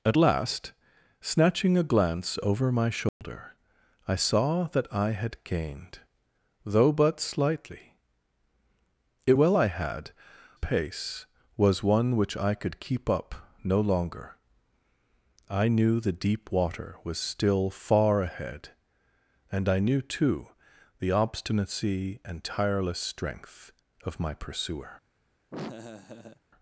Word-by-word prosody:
"At 110 +6 +3
last, 160 0 +3 0.5
snatching 180 +3 +4
a 175 - +4
glance 90 - +1
over 105 +6 +1
my 115 -1 +2
shoulder, 110 - -6 0.5
I 95 - 0
saw 150 - +2
that 135 -4 -1
I 100 +1 0
had 115 +2 -6
gained, 80 -5 -7 0.6
though 110 +8 +5
but 155 +1 +3
slightly. 150 0 -3 1.3
It 130 - +9
well 160 +7 +6
I 175 - +5
had, 90 -1 -6 0.4
pace - - -4 0.3
was 100 -2 +4
one 115 +5 +3
which 100 -2 0
I 100 +1 0
could - - -7
keep 125 -2 -5
up - - -1 0.3
no 95 +2 +3
longer. 90 -5 -2 1.1
I 100 +2 +1
knew 115 0 +4
the 105 -5 -1
deep 100 +5 -2
water 90 -4 -2
was - - -5
still 95 -2 +1
far 105 +1 +3
ahead, 90 -3 -8 0.8
and 95 0 -2
I 95 0 +3
knew, 130 +7 +2
too, 130 - -1 0.5
the 95 0 -1
obstinacy 100 -1 -1
and 85 -4 -12
tireless 100 -3 -1
strength - - -8 0.3
of - - -7
my - - -3
pursuer. - - -7
105 Hz, 115 wpm, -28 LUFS, 95-125 Hz, 1.3 s, It